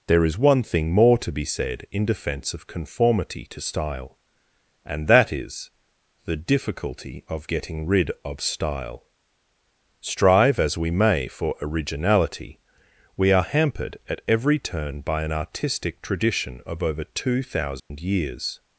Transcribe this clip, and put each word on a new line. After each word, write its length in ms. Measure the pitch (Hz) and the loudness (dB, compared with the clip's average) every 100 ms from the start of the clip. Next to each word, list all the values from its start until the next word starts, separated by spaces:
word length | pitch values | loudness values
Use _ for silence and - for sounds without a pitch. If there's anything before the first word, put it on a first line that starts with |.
| - | 4
There 180 | 85 | 4
is 120 | 82 85 | 4 4
one 260 | 143 135 | 4 4
thing 280 | 113 82 80 | 2 0 2
more 260 | 90 117 120 | 6 6 6
to 120 | - | 0
be 140 | 73 | -6
said 400 | 76 - 65 62 - | -6 -4 -4 -6 -6
in 140 | 98 | -4
defence 480 | 104 104 - 69 - | -2 -2 -4 -6 -8
of 140 | 78 - | -10 -10
conformity 800 | 90 78 - 120 110 82 69 57 | -10 -10 0 2 2 -2 -10 -12
to 120 | - | -12
style; 580 | - - 76 65 65 _ _ _ _ _ _ _ | -6 -4 -4 -6 -10 _ _ _ _ _ _ _
and 220 | - 78 78 | -8 -4 6
that 260 | 120 - | 6 6
is, 380 | 71 53 - - _ _ _ _ _ | -4 -8 -12 -16 _ _ _ _ _
the 120 | - 78 | -6 -6
difficulty 840 | 80 139 - 95 71 62 71 71 - | 0 0 0 -6 -8 -8 -12 -14 -8
of 220 | 80 - | -8 -4
getting 400 | 80 - 80 78 | -4 -4 -6 2
rid 240 | 98 80 - | 2 2 -4
of 160 | 80 71 | -8 -6
style. 640 | - - 78 69 58 60 _ _ _ _ _ _ _ _ _ _ | -6 -4 -4 -4 -8 -12 _ _ _ _ _ _ _ _ _ _
Strive 580 | - - 95 92 127 127 | -10 2 6 6 6 2
as 180 | 78 85 | 0 0
we 140 | 82 | 0
may 360 | 87 110 80 64 | 2 4 2 -2
for 280 | - 80 - | -4 -4 -4
originality, 1000 | 76 78 73 73 87 104 82 - - - _ _ _ _ _ - | -4 -4 -4 -4 2 2 2 -4 -14 -16 _ _ _ _ _ 0
we 140 | 95 | 4
are 120 | 95 | 4
hampered 540 | 85 147 156 - 62 - - | 4 2 2 0 -8 -8 -8
at 120 | 82 - | -6 0
every 320 | 113 135 151 | 2 2 0
turn 420 | - 85 73 71 | -2 -4 -4 -4
by 220 | 71 78 | -2 0
an 80 | 78 | 0
artistic 720 | 78 80 - 143 - 85 - | -2 -4 -6 -4 -4 -6 -8
tradition 600 | - 92 110 - - 62 - | -6 0 0 0 -6 -10 -10
of 160 | 82 | -2
over 220 | 85 76 | -2 -2
two 360 | 76 - 127 123 | -6 -4 -2 -2
thousand 600 | 131 82 71 67 _ 71 | -2 -4 -4 -6 _ -8
years. 580 | 87 98 73 64 - - _ | -2 0 -2 -6 -10 -10 _